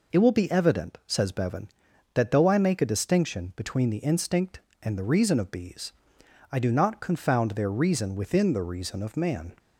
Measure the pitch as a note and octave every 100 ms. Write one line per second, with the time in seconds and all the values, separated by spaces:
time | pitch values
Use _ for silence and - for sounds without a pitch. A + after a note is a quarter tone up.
0 | _ E3+ A#3 A#3 F3+ F3+ F3 A2 E2 -
1 | _ - G2 F#2+ F#2 F#2 G2+ _ _ _
2 | _ - A#2 C#3 F3 G3+ F#3+ F#3 B2 G#2+
3 | - F3+ D#3+ F#2+ F2+ - G#2+ C3 B2 G#2+
4 | C#3 E3+ - F3+ F#3 - _ _ A2 G2
5 | F#2+ E3+ A3+ C3+ F#2 F2+ F2+ - - _
6 | _ _ - - - C3+ A#2+ A#2+ G3 A3
7 | - E3+ - B2 A2+ G2+ G2+ G#2 F3 D3+
8 | G2+ G2 G2 F3+ G#3 A#2 F2 F2+ F2+ G2
9 | G#2+ - E3+ G#2 E2+ - _